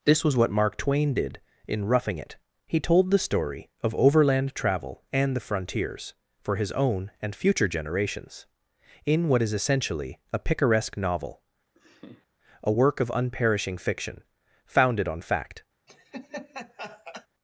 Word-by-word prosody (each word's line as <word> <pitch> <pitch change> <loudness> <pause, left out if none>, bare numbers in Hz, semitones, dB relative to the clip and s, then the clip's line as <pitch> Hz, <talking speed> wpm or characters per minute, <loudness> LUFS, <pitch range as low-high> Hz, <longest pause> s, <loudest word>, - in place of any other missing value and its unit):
This 150 +1 +6
was 145 -5 +2
what 115 0 +4
Mark 105 0 +1
Twain 145 0 +1
did - - -3 0.3
in 105 -2 -3
'Roughing 115 -4 +1
It'. 75 - -12 0.3
He 160 - +1
told 175 +6 +4
the 200 - +6
story 70 - -3
of 115 - -1
overland 135 -2 +5
travel 65 -9 -3
and 135 -1 +1
the 125 - -2
frontiers, 95 -4 -5 0.3
for 100 - -2
his 105 -1 -2
own 110 -8 -1
and 105 -1 -5
future 190 - +3
generations, 85 +4 -4 0.6
in 160 +3 +2
what 125 -4 +4
is 110 -2 0
essentially 105 - -1
a - - -2
picaresque 120 -11 +1
novel, 90 -4 -4 1.2
a 105 - +1
work 130 +7 +3
of 120 -2 0
unperishing 115 -7 0
fiction, 80 - -5 0.4
founded 125 -5 +3
on 80 +1 -5
fact. - - -4
115 Hz, 140 wpm, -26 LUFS, 100-140 Hz, 1.2 s, This